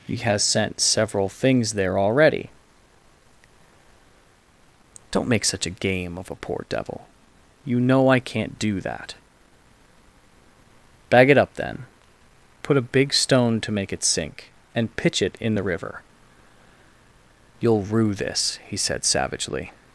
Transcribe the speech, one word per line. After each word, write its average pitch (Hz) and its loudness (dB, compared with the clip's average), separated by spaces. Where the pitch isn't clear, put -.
He 127 -6
has 107 0
sent - -2
several 104 0
things 123 0
there 95 0
already." 110 2
"Don't - -2
make 117 0
such - -2
a 87 -6
game 92 -4
of 92 -12
a - -8
poor - -8
devil. - -8
You 123 0
know 131 4
I 131 6
can't - -6
do 101 -2
that." - -10
"Bag 127 8
it 139 6
up, 104 2
then; - -8
put 139 2
a 135 4
big 135 2
stone 120 2
to - -6
make 101 -4
it 90 -6
sink, - -4
and 113 -2
pitch - 0
it 95 -2
in 110 0
the 101 0
river." 90 -6
"You'll 110 2
rue 107 0
this," - -4
he - -10
said - -4
savagely. 67 -4